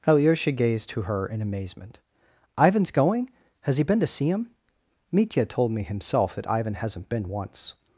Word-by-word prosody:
Alyosha 155 0 +5
gazed 115 -4 +1
to 115 - -4
her 95 0 -3
in 110 0 -7
amazement. 100 0 -7 0.6
"Ivan's 195 -2 +6
going? 215 - +2 0.3
Has 140 -3 +1
he 150 - +4
been 200 +7 +2
to - - +2
see 145 +3 +2
him? 225 +6 -2 0.6
Mitya 195 - +2
told 120 +1 -1
me 110 -2 -3
himself 100 0 +1
that - - -8
Ivan 110 -1 -1
hasn't 100 -4 -7
been 110 -6 -4
once." 100 0 -6
120 Hz, 175 wpm, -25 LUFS, 105-160 Hz, 0.6 s, Ivan's